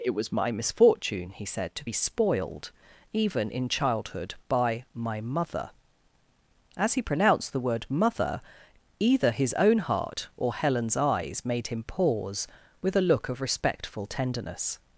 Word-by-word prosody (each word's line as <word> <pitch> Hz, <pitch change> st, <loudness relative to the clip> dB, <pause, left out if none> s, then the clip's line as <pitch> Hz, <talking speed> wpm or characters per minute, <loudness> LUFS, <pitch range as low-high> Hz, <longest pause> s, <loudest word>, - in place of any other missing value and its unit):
"It -, -, +1 dB
was -, -, -3 dB
my -, -, 0 dB
misfortune," 465 Hz, -1 st, +4 dB
he -, -, -10 dB
said, -, -, -5 dB
"to -, -, -7 dB
be -, -, -7 dB
spoiled, -, -, 0 dB, 0.4 s
even 210 Hz, -, 0 dB
in 125 Hz, +2 st, -3 dB
childhood, -, -, -1 dB
by 125 Hz, -2 st, +1 dB
my 115 Hz, -2 st, -4 dB
mother." 145 Hz, +10 st, -3 dB, 1.1 s
As 220 Hz, -, +2 dB
he 260 Hz, -, 0 dB
pronounced 145 Hz, -7 st, +3 dB
the 135 Hz, -, -1 dB
word 115 Hz, -3 st, -1 dB
"mother," 215 Hz, -, +1 dB, 0.6 s
either 245 Hz, -, +5 dB
his 130 Hz, +1 st, 0 dB
own 220 Hz, +3 st, +6 dB
heart 195 Hz, -, -2 dB
or 125 Hz, -1 st, -1 dB
Helen's 120 Hz, -7 st, +1 dB
eyes 145 Hz, -3 st, 0 dB
made 120 Hz, -2 st, -2 dB
him 115 Hz, -1 st, -5 dB
pause 105 Hz, -, -1 dB, 0.3 s
with 190 Hz, +1 st, -1 dB
a 195 Hz, -, +5 dB
look 180 Hz, -6 st, +3 dB
of 125 Hz, +1 st, -5 dB
respectful 110 Hz, -5 st, -2 dB
tenderness. 125 Hz, -1 st, -3 dB
130 Hz, 150 wpm, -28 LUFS, 115-185 Hz, 1.1 s, own